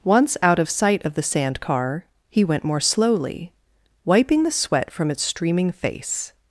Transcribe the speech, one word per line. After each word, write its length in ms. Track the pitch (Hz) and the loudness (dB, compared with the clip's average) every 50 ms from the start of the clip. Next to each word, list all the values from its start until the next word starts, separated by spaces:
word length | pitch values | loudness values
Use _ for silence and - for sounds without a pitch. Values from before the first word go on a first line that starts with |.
| _ | _
Once 320 | 185 202 240 277 294 - - | 4 4 4 4 2 0 0
out 160 | - 180 175 | 2 2 4
of 120 | 165 165 - | 2 0 -2
sight 360 | - - 214 202 208 185 - | 0 0 2 2 0 0 -2
of 80 | 156 147 | -4 -4
the 80 | 156 | -4
sand 380 | 151 - - 151 139 135 135 - | -4 -2 -2 0 0 0 -4 -6
car 460 | - - 143 127 127 127 139 175 - _ _ _ _ _ | -4 -2 -2 -2 -2 -2 -4 -6 -10 _ _ _ _ _
he 140 | - 214 202 | 2 2 2
went 200 | 165 156 143 - | 2 0 -2 0
more 160 | 156 151 147 | -2 -2 0
slowly, 720 | - - - - 220 233 233 185 135 - - - 170 180 _ _ _ _ _ _ _ _ _ _ _ | -2 0 0 2 2 2 2 0 -2 -6 -8 -10 -14 -16 _ _ _ _ _ _ _ _ _ _ _
wiping 400 | 160 180 220 262 - 302 311 320 | 4 4 4 4 4 2 2 2
the 80 | 330 | 0
sweat 380 | - - - - - 135 - - | 0 -4 -2 -2 -2 -2 -2 -6
from 220 | - - 160 151 | -6 -4 -2 -2
its 100 | 143 - | -2 -4
streaming 500 | - - - - 170 165 170 180 185 180 | -6 -6 -6 -4 -2 0 0 0 0 -2
face. 640 | 175 _ - 117 - - - - - - - - _ _ _ _ | -2 _ -6 -6 -6 -6 -10 -8 -8 -8 -8 -12 _ _ _ _